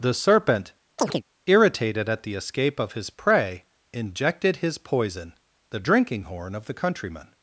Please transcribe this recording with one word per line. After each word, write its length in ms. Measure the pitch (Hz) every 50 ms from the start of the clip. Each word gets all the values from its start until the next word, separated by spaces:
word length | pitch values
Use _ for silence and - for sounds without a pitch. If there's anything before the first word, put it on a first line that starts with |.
The 140 | 120 127 123
Serpent, 580 | - - 196 208 214 - - 123 104 95 - _ _ _ _ _ - - - - 147 - _ _ _ _
irritated 640 | - 185 214 226 185 - - 120 110 104 107 104 113
at 160 | 110 - -
the 100 | 110 101
escape 460 | 95 - - - 131 131 143 139 -
of 140 | 113 104 -
his 160 | 113 101 -
prey, 540 | _ - - 208 220 180 110 95 90 87 _ _ _ _ _ _
injected 640 | - 120 113 101 90 - 131 156 175 - - 190 185
his 200 | - - 165 156
poison 580 | - _ - 147 127 113 101 87 92 82 85 _ _ _ _ _ _ _ _
the 100 | - 107
drinking 420 | 90 127 196 247 247 247 123 104 90
horn 320 | 80 92 87 87 92 98
of 100 | 107 110
the 80 | - 127
countryman. 600 | - - 180 175 - - 92 82 76 - _ _ _